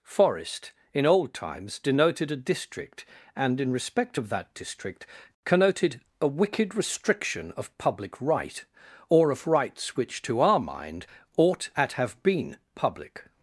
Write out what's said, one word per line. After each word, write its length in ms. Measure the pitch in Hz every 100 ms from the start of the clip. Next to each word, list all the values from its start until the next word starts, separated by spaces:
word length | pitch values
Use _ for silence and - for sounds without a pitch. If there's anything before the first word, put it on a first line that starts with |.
"Forest" 680 | - - 190 85 82 - - _ _
in 120 | 143
old 280 | 143 185 147
times 460 | - 82 76 101 -
denoted 520 | 143 135 160 160 151
a 40 |
district 680 | 147 127 170 - - - - - - -
and, 260 | - 135 127
in 100 | 131
respect 480 | 123 - - 247 -
of 120 | 104
that 240 | 101 -
district, 500 | - - - 98 - - - - _
connoted 560 | - 180 196 185 165 123 _ _
a 60 | 147
wicked 480 | 143 208 - 208
restriction 760 | 214 - - - 196 - - 82
of 220 | - 123 -
public 440 | 143 98 98 -
right, 440 | 135 143 71 - - _ - - _
or 220 | 165 160
of 160 | 127 -
rights 480 | 156 123 - -
which, 260 | - 117 -
to 180 | - 117
our 180 | 170 196
mind, 480 | 98 69 76 82 - - _ -
ought 320 | 170 175 - -
at 160 | 139
have 280 | - 120 -
been 340 | 190 180 - - _
public. 500 | - 131 82 73 - - _